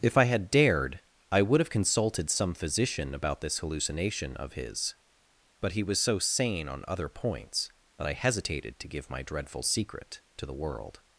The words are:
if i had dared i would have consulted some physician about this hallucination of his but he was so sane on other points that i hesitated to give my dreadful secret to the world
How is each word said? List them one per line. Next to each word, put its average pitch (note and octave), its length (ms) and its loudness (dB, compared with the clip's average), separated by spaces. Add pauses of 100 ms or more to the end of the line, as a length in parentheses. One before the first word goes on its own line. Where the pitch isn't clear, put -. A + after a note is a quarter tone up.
if A#2 160 4
i C3 60 8
had A#2 260 2
dared E2 500 4 (320)
i G2 120 8
would B2 160 6
have D#3+ 100 2
consulted G#2+ 640 2
some F2+ 240 0
physician E2 580 0
about C#2+ 280 -2
this D#2 180 -2
hallucination D#2 760 -2
of - 180 -8
his - 420 -6 (680)
but F#2+ 120 -2
he G#2 100 0
was G2 160 2
so A2+ 180 2
sane F#2 500 0
on C2+ 200 -8
other F2+ 200 -2
points - 640 -4 (280)
that D2 100 -4
i D2 80 -2
hesitated D#2+ 680 -2
to D#2 80 -12
give D2 220 -8
my C2 120 -6
dreadful C#2+ 400 -6
secret - 600 -4 (160)
to - 80 -8
the C#2+ 80 -8
world D2 480 -6 (160)